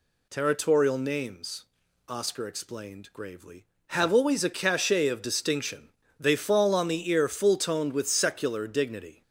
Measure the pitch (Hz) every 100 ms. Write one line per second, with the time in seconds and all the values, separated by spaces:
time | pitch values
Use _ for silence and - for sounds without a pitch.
0 | _ _ _ 139 147 147 - 151 139 131
1 | 135 147 123 90 - - _ _ _ _
2 | - 120 117 - 107 - - 117 104 98
3 | 101 - 101 90 90 87 _ _ _ 175
4 | 170 220 277 269 180 - 185 180 - 190
5 | 147 117 120 - - 147 - 87 - _
6 | _ _ 143 147 - 208 202 190 170 165
7 | 175 165 143 - 202 190 175 156 147 135
8 | 135 - 170 - 135 110 107 135 135 107
9 | 87 - _